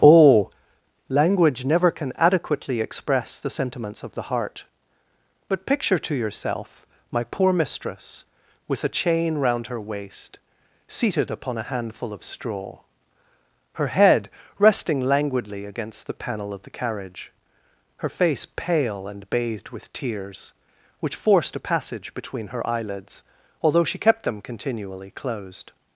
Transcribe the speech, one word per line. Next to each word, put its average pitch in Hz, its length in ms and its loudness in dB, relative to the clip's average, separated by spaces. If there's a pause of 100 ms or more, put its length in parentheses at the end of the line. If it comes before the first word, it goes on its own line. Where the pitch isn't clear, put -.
Oh! 147 480 10 (600)
language 151 560 2
never 165 260 4
can 139 260 -6
adequately 160 640 0
express - 580 -2
the - 120 -6
sentiments 123 520 -6
of 127 140 -12
the 117 180 -6
heart; - 320 -4 (800)
but 185 200 -4
picture - 320 0
to - 160 -4
yourself 110 640 -6 (300)
my 120 120 -2
poor 185 300 0
mistress, - 720 -4 (440)
with - 160 -2
a 135 60 0
chain 165 460 0
round 120 320 0
her 120 120 -6
waist, 104 600 -10 (480)
seated 170 420 0
upon 117 300 -6
a 113 100 -8
handful 117 440 -6
of 101 100 -12
straw, 101 560 -8 (960)
her 143 160 -2
head 143 380 4 (300)
resting 170 500 4
languidly 127 580 0
against 107 420 -8
the 117 100 -8
panel 104 340 -6
of 98 120 -8
the - 80 -16
carriage, 101 600 -6 (680)
her 151 120 -4
face - 460 0
pale 113 520 -2
and 101 220 -12
bathed 120 400 -2
with - 240 -12
tears, 101 600 -8 (460)
which - 160 -4
forced - 400 2
a 135 100 -8
passage 139 500 -4
between 117 320 -8
her 120 180 -6
eyelids, 104 560 -6 (400)
although 165 220 4
she - 160 -4
kept - 240 2
them 107 180 -4
continually 98 680 -8
closed. 104 640 -8 (220)